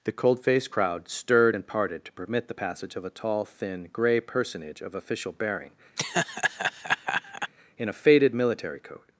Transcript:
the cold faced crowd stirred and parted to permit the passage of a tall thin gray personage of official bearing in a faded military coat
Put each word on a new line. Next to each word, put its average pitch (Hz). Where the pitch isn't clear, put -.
the -
cold 123
faced 131
crowd 87
stirred 117
and 98
parted 92
to -
permit 110
the -
passage 90
of 92
a 92
tall 107
thin 92
gray 117
personage 92
of 95
official 95
bearing 95
in 117
a 98
faded 139
military 113
coat -